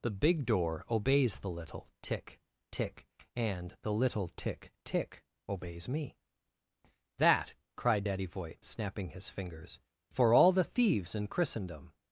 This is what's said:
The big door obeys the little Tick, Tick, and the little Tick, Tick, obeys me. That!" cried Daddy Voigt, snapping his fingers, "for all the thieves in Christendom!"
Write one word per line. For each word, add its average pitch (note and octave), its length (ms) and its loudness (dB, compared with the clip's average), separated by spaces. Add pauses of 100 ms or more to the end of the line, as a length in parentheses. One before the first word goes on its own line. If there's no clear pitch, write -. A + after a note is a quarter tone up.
The A2+ 80 0
big D3 340 2
door E2+ 440 0
obeys A#2+ 500 2
the G2+ 100 -6
little E2+ 400 -8 (120)
Tick, - 380 -6 (320)
Tick, - 360 -4 (280)
and F#2 460 -4
the G#2+ 120 -2
little G#2+ 360 0
Tick, - 420 -6 (120)
Tick, - 400 -4 (240)
obeys F2 400 -6
me. D3 300 -4 (1000)
That!" C#3+ 360 2 (220)
cried G#2+ 300 2
Daddy F#2+ 240 -2
Voigt, F2 380 -8
snapping G2 460 -4
his - 200 -10
fingers, E2 500 -10 (320)
"for A#2 220 4
all D#3+ 180 8
the F3+ 120 2
thieves B2+ 520 0
in G#2 120 0
Christendom!" F2 640 -4 (180)